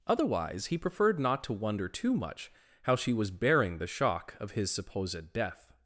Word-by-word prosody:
Otherwise 90 +2 +1
he 170 - -1
preferred 185 +3 +2
not 130 0 +2
to 120 - -3
wonder 105 -3 -2
too 245 - 0
much 230 - -4 0.3
how 125 - +5
she 125 0 0
was 105 -4 0
bearing 90 -1 +4
the 90 +2 -5
shock - - -1
of 105 -1 -8
his 100 -2 0
supposed 90 -4 -4
death. - - -4
105 Hz, 185 wpm, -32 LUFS, 95-135 Hz, 0.3 s, how